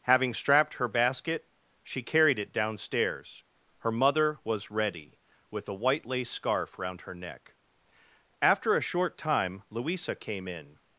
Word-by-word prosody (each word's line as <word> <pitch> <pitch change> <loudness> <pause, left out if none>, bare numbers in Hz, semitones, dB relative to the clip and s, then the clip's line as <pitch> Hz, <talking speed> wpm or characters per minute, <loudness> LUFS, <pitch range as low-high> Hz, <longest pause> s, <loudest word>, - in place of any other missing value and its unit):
Having 130 -1 +4
strapped 145 +6 +4
her 125 - 0
basket, 125 +8 0 0.4
she 130 - -6
carried 155 -3 +5
it 105 - -6
downstairs. 110 -1 -2 0.4
Her 115 - -1
mother 150 +6 +3
was 110 -2 -3
ready, 100 -8 -3 0.3
with - - -6
a - - -3
white 130 +9 +1
lace 125 -1 -2
scarf - - -2
round 90 0 -6
her 95 - -10
neck. 90 -1 -12 0.8
After - - +5
a - - +1
short 180 0 -1
time 100 - -1
Louisa 155 - -3
came 95 -4 -7
in. 75 -4 -10
120 Hz, 145 wpm, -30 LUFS, 100-140 Hz, 0.8 s, carried